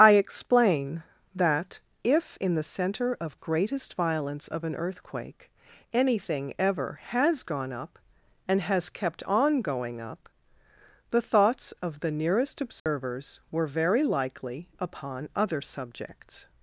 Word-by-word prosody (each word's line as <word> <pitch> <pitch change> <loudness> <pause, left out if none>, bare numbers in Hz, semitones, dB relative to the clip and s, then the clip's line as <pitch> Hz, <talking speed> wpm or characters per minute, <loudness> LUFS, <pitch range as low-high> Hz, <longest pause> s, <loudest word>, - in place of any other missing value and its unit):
I 215 -1 +13
explain 185 - +4 0.3
that, 175 0 +2 0.2
if 295 +8 +3
in 185 -3 +2
the 155 - +1
center 200 +10 0
of 160 -3 -6
greatest 195 +12 -1
violence 155 -4 -1
of 165 +1 -5
an 165 -1 -2
earthquake, 185 - -7 0.4
anything 210 - +1
ever 185 -6 0
has 275 +5 +3
gone 135 -5 -4
up, 120 - -9 0.5
and 190 +1 +3
has 180 -1 +1
kept 175 -5 -4
on 275 +7 +4
going 125 - -3
up, 115 -1 -11 0.8
the 235 - +4
thoughts 220 +1 +4
of 160 -4 -4
the 160 0 -1
nearest 185 - +1
observers 140 - -3
were 160 0 0
very 165 - +3
likely 130 - -2
upon 145 -6 -6
other 190 -8 +1
subjects. 130 -4 -9
170 Hz, 130 wpm, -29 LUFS, 145-215 Hz, 0.8 s, I